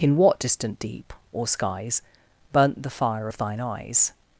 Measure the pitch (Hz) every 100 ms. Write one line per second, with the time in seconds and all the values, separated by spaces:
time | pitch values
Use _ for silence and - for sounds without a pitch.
0 | 143 147 185 - 127 - 113 - 107 117
1 | - - _ - - - 98 92 113 -
2 | _ _ _ _ _ 143 139 - 135 -
3 | 123 110 110 - 104 107 123 104 - 120
4 | - _ _